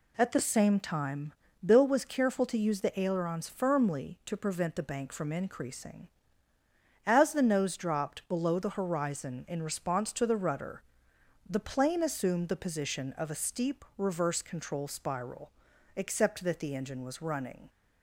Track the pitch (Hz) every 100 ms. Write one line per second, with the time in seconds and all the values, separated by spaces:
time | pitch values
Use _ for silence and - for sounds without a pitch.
0 | _ - 240 269 - 226 208 202 - 160
1 | 139 143 147 - _ _ 175 233 269 269
2 | - - 262 - 254 226 214 196 - -
3 | 190 190 170 165 - - 254 285 226 143
4 | 160 - - 202 208 180 170 165 156 139
5 | 135 - 151 165 190 - 123 - - -
6 | 175 _ _ _ _ _ _ _ _ _
7 | - 240 302 302 247 202 190 - 175 151
8 | 143 - _ 175 170 175 196 196 180 160
9 | 143 143 135 127 123 170 156 - - 185
10 | 220 - 233 220 180 139 - - _ _
11 | _ _ _ _ - 185 - - 285 349
12 | 320 - 190 175 170 175 185 156 143 -
13 | 135 - 156 151 - - 254 285 - -
14 | 196 170 170 165 - 165 - 147 143 -
15 | 151 131 123 - - _ _ _ _ -
16 | 190 - 208 - 180 160 151 135 135 131
17 | 127 - 160 147 127 - - _ _ _